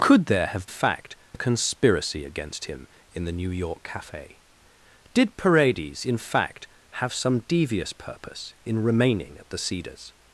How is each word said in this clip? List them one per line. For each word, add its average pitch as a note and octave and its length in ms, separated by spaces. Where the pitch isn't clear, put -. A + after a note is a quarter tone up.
Could A3+ 240
there F2+ 220
have F#2+ 200
fact - 480
a - 40
conspiracy G#2+ 880
against C#2+ 420
him C2+ 220
in F2 120
the E2+ 60
New F2+ 180
York F2+ 320
cafe? - 560
Did A#3+ 220
Paredes, B2+ 680
in A#2 140
fact, - 480
have - 220
some B2+ 340
devious A#2+ 460
purpose - 600
in A2+ 140
remaining A2+ 640
at - 100
the - 80
Cedars? - 560